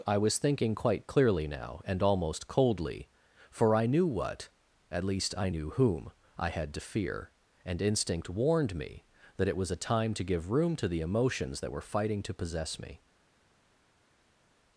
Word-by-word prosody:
I 100 0 +4
was 105 +1 +4
thinking 130 -7 +2
quite - - 0
clearly 75 - +4
now, 65 -4 -9
and 95 -2 -2
almost 95 -6 +2
coldly, 115 -11 +1 0.4
for 110 -1 +4
I 110 +1 +4
knew 155 +10 +4
what 160 -8 -3 0.4
at 90 - -3
least 95 -1 0
I 95 -2 0
knew 80 -4 -4
whom 130 -3 +2 0.3
I - - -1
had 75 -1 -5
to - - -5
fear, - - -4 0.3
and 90 0 -4
instinct 100 -5 +1
warned 130 - +2
me 75 - -9 0.3
that - - +2
it - - -1
was 95 0 -2
a 90 - -2
time 110 +4 0
to 100 - -3
give 90 0 -2
room 165 +6 +3
to 105 - -1
the 85 -2 -2
emotions 90 - 0
that - - -6
were - - -6
fighting 105 -1 -2
to - - -7
possess 85 -2 -5
me. - - -14
100 Hz, 175 wpm, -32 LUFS, 85-115 Hz, 0.4 s, I